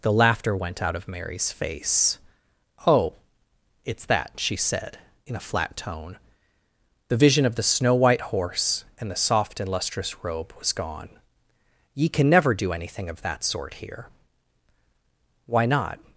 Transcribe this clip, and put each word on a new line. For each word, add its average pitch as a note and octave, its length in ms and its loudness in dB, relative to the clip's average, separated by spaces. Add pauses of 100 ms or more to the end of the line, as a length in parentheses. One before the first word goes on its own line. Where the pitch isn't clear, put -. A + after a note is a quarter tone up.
The A2 100 2
laughter A2+ 440 4
went F2+ 260 -6
out F2 140 -2
of F2+ 140 -10
Mary's F2 440 -8
face. - 680 -2 (680)
"Oh! A#2+ 280 4 (720)
It's - 220 -8
that!" F2+ 320 0
she - 180 -4
said, - 420 -6 (280)
in A#2 100 -8
a - 100 -10
flat - 320 -4
tone. E2 420 -10 (920)
The A#2+ 80 0
vision C#3 280 6
of A#2 120 0
the A#2 80 -2
snow B2+ 320 2
white B2 240 6
horse - 640 -2 (160)
and G#2+ 100 -8
the F#2 60 -8
soft - 440 0
and G2 80 -4
lustrous - 560 -6
robe E2 320 -6
was - 160 -4
gone. D#2+ 380 -8 (840)
"Ye D3+ 120 2
can C#3+ 220 4
never D#3 240 6
do F#2+ 180 -2
anything E2+ 380 -8
of E2 120 -12
that E2 200 -6
sort - 320 -6
here!" - 320 -14 (1400)
"Why A#2 200 4
not?" B2+ 320 0 (180)